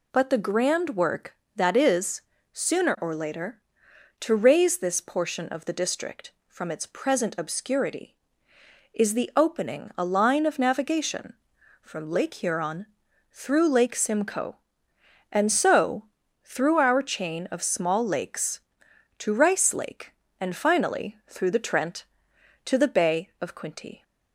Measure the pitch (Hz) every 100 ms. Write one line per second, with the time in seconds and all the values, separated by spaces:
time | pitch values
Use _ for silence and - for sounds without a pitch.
0 | _ 254 269 254 190 214 262 330 339 202
1 | 170 - - _ _ - 180 208 294 175
2 | 202 - _ _ _ - - 339 349 -
3 | 165 156 156 156 180 247 _ _ _ -
4 | _ _ - 220 240 320 359 - 180 -
5 | - 185 170 - 170 160 - 165 180 -
6 | - - - _ _ - 175 156 - -
7 | 269 269 220 - 156 - - 269 185 -
8 | - _ _ _ _ _ - _ _ -
9 | 214 220 240 - 320 - 151 147 - -
10 | 180 190 226 285 311 294 254 262 262 320
11 | 294 - - - _ _ _ _ - 160
12 | 156 175 320 - 185 165 156 160 208 _
13 | _ _ _ - - 294 330 254 247 -
14 | - 214 208 - - - _ _ _ _
15 | _ _ _ 208 208 - 381 285 - 196
16 | - _ _ _ _ - 277 320 262 254
17 | 277 - 175 165 180 190 - - 180 202
18 | 233 143 92 - - - _ _ _ _
19 | _ _ - 214 320 381 - - - -
20 | - _ _ _ 185 175 302 349 180 -
21 | - - _ - 185 220 - 160 160 -
22 | - _ _ _ _ _ - 262 285 196
23 | 165 165 185 _ 180 - 156 - - -
24 | _ _ _